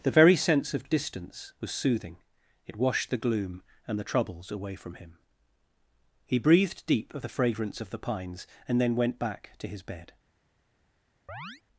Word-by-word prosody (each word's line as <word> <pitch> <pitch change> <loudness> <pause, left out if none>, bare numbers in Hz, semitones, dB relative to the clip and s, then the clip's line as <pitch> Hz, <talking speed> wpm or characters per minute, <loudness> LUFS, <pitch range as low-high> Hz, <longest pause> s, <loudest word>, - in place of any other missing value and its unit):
The - - +2
very 165 +3 +10
sense 155 -4 +2
of 140 -1 -4
distance 145 - -4
was - - -6
soothing; 110 -10 -1 0.5
it - - -13
washed 130 +4 0
the 125 -3 -2
gloom 100 -7 -2 0.3
and 105 -2 -3
the 105 - -8
troubles 95 -8 -2
away 100 -1 -7
from 90 -2 -13
him. 85 -2 -19 1.1
He 125 - +1
breathed 170 +7 +4
deep 120 -8 0
of 145 - -8
the 120 -1 -9
fragrance 115 -4 -1
of 110 -4 -8
the - - -8
pines 95 -6 -7 0.2
and 120 -1 +2
then 120 -1 +2
went 120 0 0
back 115 -4 -7
to - - -8
his 105 -2 -10
bed. 85 -2 -13
115 Hz, 170 wpm, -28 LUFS, 95-130 Hz, 1.1 s, very